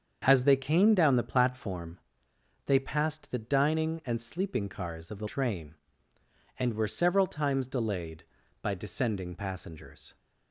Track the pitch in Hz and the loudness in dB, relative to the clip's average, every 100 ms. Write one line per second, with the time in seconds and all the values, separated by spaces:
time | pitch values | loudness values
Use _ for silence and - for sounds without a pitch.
0 | _ _ - 135 131 135 - 160 214 196 | _ _ 4 4 6 2 2 4 4 6
1 | 156 127 120 131 127 127 104 90 85 90 | 4 4 2 2 2 0 -6 -4 -6 -12
2 | _ _ _ _ _ _ - 135 135 151 | _ _ _ _ _ _ 2 2 2 -2
3 | 156 - - 123 110 139 147 160 160 160 | -2 -4 -6 -6 0 2 2 2 -2 -4
4 | - 113 - 170 196 113 101 - 87 82 | -2 -2 -2 -4 -2 -2 -2 -4 -4 -6
5 | 82 101 104 - 131 92 76 80 _ _ | -8 -6 -4 0 0 -2 -8 -16 _ _
6 | _ _ _ _ _ - 123 107 107 - | _ _ _ _ _ -2 -2 0 -2 2
7 | 175 190 185 151 147 135 131 131 113 95 | 2 2 0 0 0 0 -2 -2 0 -2
8 | 82 80 - _ _ _ 107 95 104 - | -4 -10 -16 _ _ _ -4 -4 -4 -2
9 | 120 98 90 87 98 92 - 80 76 69 | 0 0 -4 -4 -4 -4 -8 -10 -14 -14
10 | - _ _ _ _ | -16 _ _ _ _